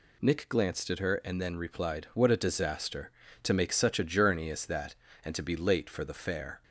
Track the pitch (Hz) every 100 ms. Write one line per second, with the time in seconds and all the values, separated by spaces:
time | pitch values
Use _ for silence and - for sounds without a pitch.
0 | _ _ 120 143 - 117 95 87 - 95
1 | 95 101 95 90 90 85 85 - 85 78
2 | 76 113 123 117 92 - 82 76 - 71
3 | 71 _ - - - 95 87 - 117 -
4 | 82 90 104 87 80 76 - 80 71 -
5 | _ - 80 - 82 82 90 90 - -
6 | 76 - - 80 67 - _